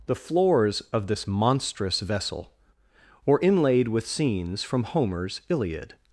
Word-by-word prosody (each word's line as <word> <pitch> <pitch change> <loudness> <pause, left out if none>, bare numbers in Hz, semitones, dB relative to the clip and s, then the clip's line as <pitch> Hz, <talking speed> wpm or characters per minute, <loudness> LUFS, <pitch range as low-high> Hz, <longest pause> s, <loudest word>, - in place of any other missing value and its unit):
The 125 - 0
floors 160 - +2
of 110 -4 -1
this 105 +1 -3
monstrous 105 -2 0
vessel 100 -4 -5 0.7
were 145 +1 +4
inlaid 140 -10 +4
with 115 0 -2
scenes 100 - -2
from 130 -4 -2
Homer's 95 - -3
'Iliad.'" 105 - -4
115 Hz, 125 wpm, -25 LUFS, 100-140 Hz, 0.7 s, were